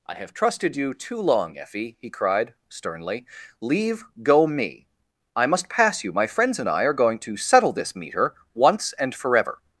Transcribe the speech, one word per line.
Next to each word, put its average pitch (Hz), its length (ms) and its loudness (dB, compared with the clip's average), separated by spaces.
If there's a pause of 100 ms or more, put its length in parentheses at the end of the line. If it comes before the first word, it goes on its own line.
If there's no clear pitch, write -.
"I 87 80 -10
have - 180 -14
trusted 190 420 -2
you 139 180 -4
too 220 280 -10
long, 101 360 0
Effie," 107 420 -10
he 120 100 -14
cried, 104 440 -2 (160)
sternly. 87 560 -10 (360)
"Leave 214 420 -2 (180)
go 147 260 6
me! 113 400 -6 (480)
I 120 100 4
must 180 240 0
pass 220 340 2
you. 95 80 -6
My 104 160 0
friends 233 320 -2
and 120 80 -2
I 85 160 0
are 143 100 2
going 113 260 2
to 107 180 -10
settle 233 340 4
this 90 240 -6
meter 92 380 -2 (200)
once 151 460 2
and 131 160 -2
forever!" 120 460 0 (200)